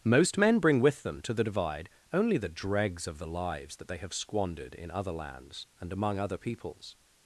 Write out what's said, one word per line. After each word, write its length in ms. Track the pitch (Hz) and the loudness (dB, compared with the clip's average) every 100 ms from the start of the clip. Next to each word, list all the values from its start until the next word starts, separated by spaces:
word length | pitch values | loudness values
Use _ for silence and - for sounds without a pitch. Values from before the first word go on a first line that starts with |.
Most 320 | 113 123 180 | 6 6 6
men 220 | - 208 233 | 6 6 6
bring 240 | 160 135 | 6 6
with 220 | 139 - | 6 4
them 180 | - 71 | -8 -8
to 120 | - | -4
the 100 | 113 | -2
Divide 440 | 110 98 82 76 87 _ _ | 0 0 -2 -4 -10 _ _
only 260 | 170 233 170 | 0 2 0
the 120 | 92 | -2
dregs 560 | 82 98 101 104 85 | -6 -2 2 0 -2
of 140 | - 76 | -8 -8
the 80 | 80 | -8
lives 480 | 87 90 78 71 | -4 -4 -4 -10
that 120 | - - | -16 -10
they 100 | 90 | -10
have 180 | 98 | -8
squandered 580 | - - 104 92 80 64 | -8 -4 -2 -2 -4 -10
in 160 | - 85 | -12 -8
other 220 | 90 95 | -6 -4
lands 560 | 82 76 65 65 - - _ | -6 -8 -12 -16 -18 -18 _
and 140 | 90 | -8
among 240 | 95 104 98 | -2 -2 -2
other 220 | 98 92 | -4 -4
peoples. 560 | 120 117 82 - - - _ _ | -6 -8 -10 -14 -20 -20 _ _